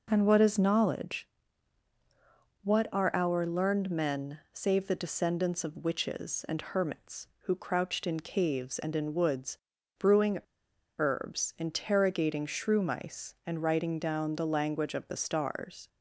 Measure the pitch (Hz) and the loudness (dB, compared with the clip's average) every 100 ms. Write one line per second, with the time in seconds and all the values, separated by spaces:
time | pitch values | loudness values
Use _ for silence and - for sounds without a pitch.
0 | - 214 202 214 214 208 190 214 202 - | 2 4 6 8 6 6 4 4 4 0
1 | - - - _ _ _ _ _ _ _ | -6 -8 -12 _ _ _ _ _ _ _
2 | _ _ _ _ _ _ 196 214 220 196 | _ _ _ _ _ _ 0 2 2 0
3 | 190 180 180 175 170 170 190 202 185 165 | 0 2 2 2 0 0 2 2 0 0
4 | 151 143 139 147 _ - 202 190 190 185 | 0 -2 -4 -10 _ -4 0 0 0 -4
5 | 170 - 170 170 180 170 156 156 165 165 | -4 -2 0 0 -2 -2 -6 -4 -4 -2
6 | - - - - - 160 - 190 165 - | -4 -6 -6 -8 -4 -6 -2 -2 -2 -4
7 | - - - _ - 180 - 180 185 - | -12 -16 -16 _ -4 -4 0 -2 0 -4
8 | 180 160 - - 170 135 127 - 156 156 | -4 -4 -2 0 0 0 -4 -6 -4 -2
9 | 151 156 170 135 131 - _ _ _ _ | -2 0 0 0 -6 -14 _ _ _ _
10 | 196 208 208 202 _ _ _ _ _ - | 4 6 4 -2 _ _ _ _ _ -2
11 | 147 - - - - - 165 - - 202 | 0 0 -4 -4 -6 -4 -4 -4 0 4
12 | 190 185 156 147 151 - - 214 175 127 | 4 2 0 0 -4 -4 2 2 2 -4
13 | - - - _ - 165 160 160 165 160 | -6 -12 -16 _ -6 -2 2 2 0 -2
14 | 160 156 156 156 160 151 151 151 151 - | -2 -2 -2 -2 0 0 0 -2 -2 -4
15 | - - - 160 139 - - - - _ | -6 -8 -2 -2 -2 -4 -10 -14 -20 _